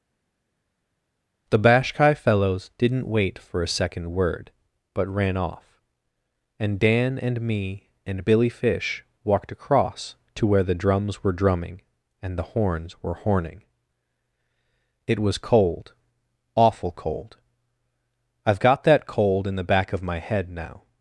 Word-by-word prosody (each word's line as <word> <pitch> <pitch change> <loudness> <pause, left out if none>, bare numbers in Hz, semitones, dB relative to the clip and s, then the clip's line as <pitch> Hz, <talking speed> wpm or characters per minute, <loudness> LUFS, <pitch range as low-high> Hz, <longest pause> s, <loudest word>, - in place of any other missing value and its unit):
"The 115 - +4
Bashkai 130 +6 +6
fellows 100 -6 +1
didn't 125 0 0
wait 105 -4 -1
for 90 - -5
a 85 - -3
second 90 -2 -3
word 90 -2 -2 0.4
but - - -2
ran 95 -1 -1
off, 90 -3 -7 0.8
and 105 -2 -2
Dan 120 +5 +3
and 125 -2 -3
Me 100 -4 -5 0.2
and 95 +2 -8
Billy 115 +2 +5
Fish - - -2 0.2
walked - - 0
across - - -1 0.2
to 115 - +1
where 100 -2 +4
the 90 -1 -1
drums 100 +2 -1
were 100 -3 +1
drumming 90 0 -1 0.4
and 90 -2 -8
the 85 +7 -7
horns 90 -5 -3
were 85 - -5
horning. 95 -2 -2 1.5
It 115 -1 +1
was 100 -2 0
cold 100 -8 +1 0.6
awful 110 -6 +3
cold. 85 +7 -8 1.1
I've 105 -3 +2
got 130 +3 +4
that 150 -4 +6
cold 100 -3 +1
in 95 - -4
the 95 - -4
back 95 +2 +1
of 95 - -4
my 85 -2 -5
head 95 0 -3
now. 85 -1 -12
100 Hz, 135 wpm, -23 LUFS, 90-110 Hz, 1.5 s, Bashkai